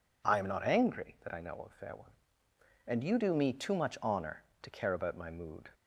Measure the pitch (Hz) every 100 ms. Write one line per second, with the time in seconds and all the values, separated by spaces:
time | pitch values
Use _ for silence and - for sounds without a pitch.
0 | _ _ 107 104 98 95 101 190 240 -
1 | - - - 85 85 - - - - -
2 | - _ _ _ _ _ _ _ - 117
3 | 143 233 208 160 139 123 - 196 139 -
4 | 113 98 78 78 _ _ - - 104 90
5 | 87 82 85 82 82 80 - _